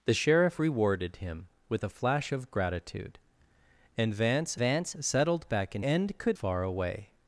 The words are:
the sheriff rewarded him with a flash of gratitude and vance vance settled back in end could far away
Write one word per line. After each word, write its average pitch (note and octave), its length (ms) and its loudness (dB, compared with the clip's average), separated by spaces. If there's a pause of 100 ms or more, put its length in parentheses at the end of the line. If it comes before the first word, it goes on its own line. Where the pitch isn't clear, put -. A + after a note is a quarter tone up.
the B2 80 4
sheriff E3+ 460 4
rewarded G#2 600 2
him F2 300 -8 (200)
with A2 160 0
a G#2 60 -4
flash C3+ 420 -2
of C3 200 -6
gratitude F2+ 680 -4 (760)
and A2+ 180 0
vance A#2+ 420 0
vance C3+ 440 0
settled D#3 480 0
back G2 260 -2
in G2+ 100 -4
end F3+ 340 0
could A3+ 200 -2
far F#2 300 -2
away F#2 480 -4 (180)